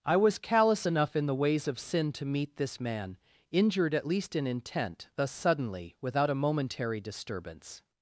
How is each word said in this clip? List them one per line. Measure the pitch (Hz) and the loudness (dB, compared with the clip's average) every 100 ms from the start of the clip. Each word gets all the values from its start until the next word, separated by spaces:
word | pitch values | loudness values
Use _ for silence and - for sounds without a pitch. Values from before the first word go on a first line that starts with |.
I | - 180 | 2 4
was | 214 196 | 4 2
callous | - 226 220 214 175 | 2 4 6 4 2
enough | 165 151 156 | 2 2 0
in | 147 | 0
the | |
ways | 135 143 151 143 | 2 2 2 -2
of | 127 | -6
sin | - 175 151 | -2 0 0
to | - 139 | -4 -4
meet | 143 139 - | -2 -4 -4
this | 135 - | -6 -4
man, | 120 110 95 92 _ _ _ | -4 -4 -6 -12 _ _ _
injured | 170 214 185 165 | 2 2 4 2
at | 151 147 | 0 0
least | 196 - 160 | -2 0 -2
in | 135 | -2
intent, | 123 - 165 107 85 - - | -2 -4 -4 -4 -6 -12 -4
thus | 139 | -4
suddenly, | - 180 151 120 92 87 _ | 0 0 2 -2 -6 -10 _
without | 127 131 143 | -4 0 0
a | 135 | 2
momentary | 147 151 131 - 117 110 | 0 0 -2 -4 -4 -4
disturbance. | 101 - - 95 87 80 - - _ _ | -6 -10 -8 -8 -8 -14 -18 -20 _ _